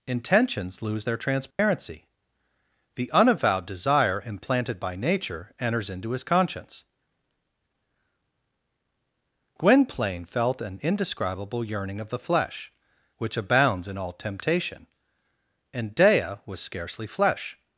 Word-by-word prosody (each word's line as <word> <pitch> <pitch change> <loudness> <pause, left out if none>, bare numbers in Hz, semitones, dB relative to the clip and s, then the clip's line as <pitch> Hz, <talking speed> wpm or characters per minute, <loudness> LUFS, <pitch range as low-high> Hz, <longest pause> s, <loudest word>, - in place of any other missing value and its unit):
Intentions 125 - +1
lose 110 -1 -4
their 115 0 -2
transparency. 135 - -1 0.9
The 125 - -5
unavowed 180 - +5
desire 100 +1 +2
implanted 115 0 -3
by 90 0 -5
nature 125 - -2
enters 115 -4 -2
into 95 +5 -7
his 130 0 -2
conscience. 175 +3 0 2.7
Gwynplaine 100 - +4
felt 120 +7 -1
an 100 -4 -8
indescribable 120 - -2
yearning 100 -2 -6
of 110 -1 -9
the 125 - -4
flesh, 170 0 -2 0.5
which 115 +1 -4
abounds 115 -3 +3
in 100 0 -8
all 90 -2 -6
temptation, 110 - -3 0.8
and 110 -4 -6
Dea 180 - +5
was - - -9
scarcely - - -6
flesh. - - 0
115 Hz, 110 wpm, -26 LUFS, 95-145 Hz, 2.7 s, unavowed